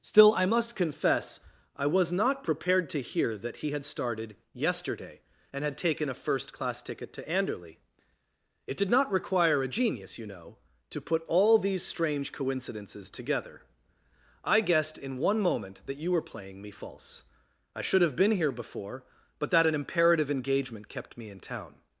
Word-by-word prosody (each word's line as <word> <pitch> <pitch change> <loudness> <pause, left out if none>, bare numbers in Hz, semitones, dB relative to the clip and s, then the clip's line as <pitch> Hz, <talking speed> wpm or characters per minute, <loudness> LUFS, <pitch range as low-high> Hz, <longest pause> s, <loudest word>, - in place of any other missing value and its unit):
Still, 215 0 +9
I 185 -3 +2
must 235 +2 +1
confess, 170 -6 0 0.3
I 140 - -3
was 175 +3 +3
not 255 +9 +1
prepared 180 +2 +1
to 145 -4 -1
hear 115 -2 -1
that 120 +3 -7
he 150 - -3
had 145 -1 -3
started 115 -6 -3 0.2
yesterday, - - -2 0.3
and 140 +1 -4
had 150 -2 -2
taken 155 -4 0
a 130 - -4
first - - -2
class - - -3
ticket - - -9
to - - -8
Anderley. 90 - -2 0.9
It 135 - -6
did 200 -1 +2
not 260 +1 +4
require 175 -6 +3
a 135 - -1
genius, 230 - -1
you 115 - -9
know, 95 -5 -13 0.3
to - - -5
put 165 0 -1
all 210 +6 +6
these 195 -3 0
strange 150 -4 0
coincidences 120 -7 -4
together. - - -3 0.8
I 215 - +5
guessed 155 -6 +2
in 135 -1 -7
one 205 +9 +2
moment 105 - -1
that 135 +1 -6
you 170 +4 -2
were 175 -2 +3
playing 95 -5 -12
me 105 - -10
false. - - -8 0.5
I - - -5
should 190 - +4
have 165 -7 +3
been 200 +3 +4
here 170 -9 +2
before, 120 0 -9 0.3
but 150 - -4
that 165 -2 +6
an 160 - +2
imperative 155 +1 +3
engagement 135 -5 -2
kept - - -10
me 115 -2 -10
in 100 -1 -14
town. - - -9
150 Hz, 175 wpm, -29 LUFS, 125-185 Hz, 0.9 s, Still